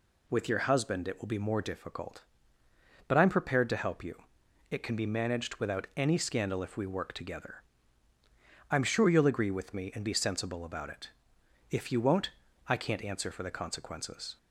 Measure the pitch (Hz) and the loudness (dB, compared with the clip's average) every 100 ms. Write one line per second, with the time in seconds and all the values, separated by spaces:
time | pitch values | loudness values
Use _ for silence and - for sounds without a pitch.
0 | _ _ _ 117 117 107 - 135 110 95 | _ _ _ -2 2 0 4 2 2 -4
1 | 90 - 104 107 104 107 95 82 82 - | -4 -6 -4 -2 0 0 -2 -8 -10 -10
2 | 90 - _ _ _ _ _ _ _ - | -10 -12 _ _ _ _ _ _ _ -20
3 | _ 135 185 185 - 127 120 107 101 - | _ 6 8 6 4 2 4 0 -2 -4
4 | 85 - - _ _ _ _ 143 - 110 | -10 -10 -18 _ _ _ _ -8 -4 -2
5 | 110 110 117 120 - - 104 95 - - | 0 0 0 0 -4 -4 -2 -2 -4 -2
6 | 139 170 - 123 98 95 90 - 95 95 | 2 2 0 0 0 -2 -4 -6 -4 -4
7 | 85 - 90 80 - - _ _ _ _ | -6 -8 -10 -10 -12 -18 _ _ _ _
8 | _ _ _ _ - - - 143 123 - | _ _ _ _ -20 -20 0 2 2 4
9 | 214 165 143 120 104 95 - 98 95 110 | 6 8 6 4 0 -2 -6 -8 -8 -4
10 | 104 98 110 90 98 87 85 85 73 - | -2 0 0 -2 -6 -8 -8 -8 -10 -12
11 | - _ _ _ _ _ _ 120 - 123 | -16 _ _ _ _ _ _ -6 0 2
12 | 120 185 - - _ _ - 127 - 107 | 4 2 0 -12 _ _ -2 -2 0 -4
13 | 101 95 95 - 92 - 85 - - 80 | -4 -6 -6 -6 -8 -6 -8 -8 -10 -10
14 | - - - - _ | -10 -10 -14 -14 _